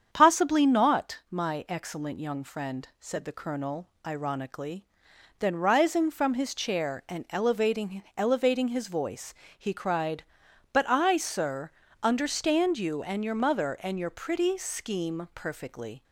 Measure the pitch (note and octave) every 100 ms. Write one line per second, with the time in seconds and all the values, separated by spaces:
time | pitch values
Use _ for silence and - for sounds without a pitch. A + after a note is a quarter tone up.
0 | _ - D#4 E4 D4+ D#4 C#4+ A#3 B3+ C4+
1 | - - _ F3+ E3+ D3+ - E3 - D#3+
2 | D3 - D3+ C#3+ C#3 D3+ C#3 C3 C3 _
3 | - E3 C#3+ - E3 C#3+ C#3 D3 F3+ _
4 | D#3+ D3+ C#3+ C#3 C3 - C#3+ F#3 _ _
5 | _ - - _ G3+ E3+ F#3 B3 E4 E4+
6 | D#4+ - C#4 B3 C4+ - - F3+ D3+ C3+
7 | - F3 - F3 A#3 G#3+ A3 A3 G#3 F#3+
8 | - - G#3+ B3+ B3+ B3+ B3+ B3 A3 E3+
9 | B2+ G#2+ - - - - G#3 F#3+ G3 E3+
10 | D#3+ D#3 - _ _ _ _ C#4 C4+ C4
11 | F4+ F4+ - - D3+ C3+ D#3 _ _ _
12 | A3+ B3 C#4+ - E4 D#4 F4+ C#4+ F3 D3+
13 | E3 G3+ G#3+ A3 C4 B3+ C#3+ - F#3 F#3+
14 | F3 - - E4+ F4 F#4+ - - - F#3+
15 | E3 E3 E3+ - E3 D3+ C3 - A#2 A#2+
16 | _